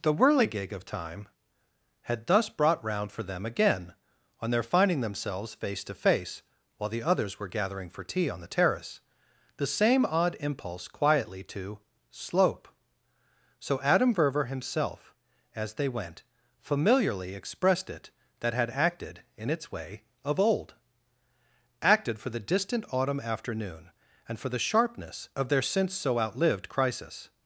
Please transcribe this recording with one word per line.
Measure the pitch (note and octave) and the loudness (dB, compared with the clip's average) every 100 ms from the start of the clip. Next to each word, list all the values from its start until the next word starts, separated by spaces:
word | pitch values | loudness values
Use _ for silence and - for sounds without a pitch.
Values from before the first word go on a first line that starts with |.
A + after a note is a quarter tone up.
The | D3+ | 2
whirligig | D3+ C4 D4 - G#2 G2 | 4 4 6 2 0 -4
of | G2 | -8
time | - G2 E2 F2+ G#2 _ _ _ _ _ _ _ | -6 -6 -6 -10 -12 _ _ _ _ _ _ _
had | - A#2 | -4 -4
thus | A2 G3 A3+ | 2 2 2
brought | - D3+ E3 | 2 2 2
round | A2 G#2 G#2 | -2 -4 -4
for | - | -6
them | G2 F#2 | -6 -6
again, | A2 B2 G#3+ F#2+ F2 - _ _ _ _ | -4 2 2 2 -4 -16 _ _ _ _
on | A#2 | 0
their | A#2+ | 0
finding | A#2 F3 G3 D#3 | 2 4 4 2
themselves | A2+ G2+ G#2 F#2+ A2 | -2 -4 -6 -6 -8
face | - G2+ G2+ | -6 -6 -6
to | - | -8
face | G2+ G3+ B2 F2+ - _ _ _ _ | 0 2 2 0 -14 _ _ _ _
while | G#2+ | -4
the | A#2 | -2
others | C3+ E3+ G#2 - | 0 0 0 -6
were | G2 | -6
gathering | G#2+ G2 F#2+ F2+ | -2 -2 -4 -8
for | - | -10
tea | - F#3 D#3 | -6 -2 -2
on | F2+ | -4
the | F2 | -4
terrace, | - E3+ F2 - - _ _ _ _ _ - | 2 2 2 -8 -16 _ _ _ _ _ -6
the | C#3 | -4
same | - G#3+ C4 | 2 4 4
odd | B3 D#3+ F3 - | 2 2 0 0
impulse | D3 C#3+ F2+ F2+ - | -6 -4 -8 -8 -12
quietly | - D3 D3+ A2+ F#2+ | 0 4 4 2 -8
to | G2 G2+ F#2+ G#2 _ _ _ | -10 -8 -6 -8 _ _ _
"slope" | - - F3 F3+ - - _ _ _ _ _ _ _ _ _ | -16 -2 4 4 2 -14 _ _ _ _ _ _ _ _ _
so | - C3+ | -4 0
Adam | C#3 F3+ B3+ | 4 4 4
Verver | G3+ C#3+ C#3 | 4 2 2
himself, | B2+ C3 - D#3 A2+ E2 - _ _ _ _ | -2 -4 -4 -2 -2 -4 -20 _ _ _ _
as | A2 G#2+ | -6 -6
they | - C#3+ | -2 -2
went, | A#2+ E2+ E2+ _ _ _ _ | -2 -8 -12 _ _ _ _
familiarly | - C#3+ E3+ C4 E3 G2 F2+ | -2 2 4 4 2 -2 -4
expressed | F#2+ - - F#3 F3 - | -8 -10 0 2 2 -2
it | D#2+ - _ _ _ | -12 -14 _ _ _
that | A#2+ | -2
had | A#2 A#2 | 0 -2
acted, | B2+ E3+ F3 D#2+ - _ - | 2 0 0 -10 -10 _ -8
in | A2+ | -4
its | E3 - | -4 -4
way, | F2 D#2+ G2+ _ _ | -8 -8 -12 _ _
of | C#3 D3+ | -4 2
old; | - A#2 D#2+ _ _ _ _ _ _ _ _ _ _ _ | 4 2 -2 _ _ _ _ _ _ _ _ _ _ _
acted | E3 G#3+ - A2 | 4 4 2 -4
for | B2 | -4
the | A2+ | -6
distant | G#2 G3 - A#3+ - | 0 -2 0 -4 -2
autumn | B2+ C3 C#3 | -2 0 -2
afternoon | A2+ A2 - A2 G2+ D#2+ E2 _ _ _ - | -2 -4 -2 -4 -4 -8 -16 _ _ _ -10
and | A#2 | -6
for | B2+ | -4
the | B2 | -2
sharpness | - A3 A#3+ - E2 - - | 2 2 2 -4 -12 -12 -8
of | - B2+ | -4 2
their | C#3 | 2
since | - G3 F#3+ | 2 0 0
so | - C#3 A#2+ | -2 0 0
outlived | A2 A#2 E3 G2 - | 0 2 2 2 -2
crisis. | - C3 - D2+ - - _ | 0 0 0 -12 -16 -18 _